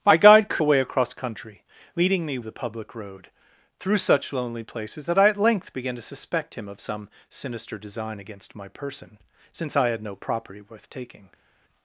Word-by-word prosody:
My 200 Hz, -6 st, +8 dB
guide 210 Hz, +3 st, +10 dB
away 150 Hz, -3 st, +5 dB
across 130 Hz, -1 st, 0 dB
country, 110 Hz, -4 st, -9 dB, 0.4 s
leading 180 Hz, 0 st, +2 dB
me 140 Hz, -4 st, -4 dB
the 110 Hz, -, -10 dB
public 115 Hz, -2 st, -8 dB
road, 95 Hz, -4 st, -12 dB, 0.5 s
through 205 Hz, +2 st, +1 dB
such 145 Hz, -, +3 dB
lonely 120 Hz, -3 st, -4 dB
places 115 Hz, +6 st, -7 dB
that 170 Hz, +4 st, -1 dB
I 200 Hz, +1 st, +9 dB
at 210 Hz, -, +1 dB
length 215 Hz, -1 st, +1 dB
began 130 Hz, -1 st, -4 dB
to 120 Hz, -, -10 dB
suspect -, -, -4 dB
him -, -, -9 dB
of 100 Hz, 0 st, -12 dB
some 105 Hz, -1 st, -5 dB, 0.2 s
sinister 115 Hz, -5 st, -4 dB
design 110 Hz, +1 st, -7 dB
against 100 Hz, +1 st, -8 dB
my 100 Hz, -2 st, -12 dB
person, 110 Hz, -8 st, -9 dB, 0.3 s
since 160 Hz, -3 st, -4 dB
I 120 Hz, -, +4 dB
had 115 Hz, -2 st, -4 dB
no 105 Hz, -2 st, -8 dB
property 105 Hz, 0 st, -6 dB
worth 105 Hz, +1 st, -18 dB
taking. 120 Hz, -6 st, -13 dB
120 Hz, 180 wpm, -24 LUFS, 105-150 Hz, 0.5 s, guide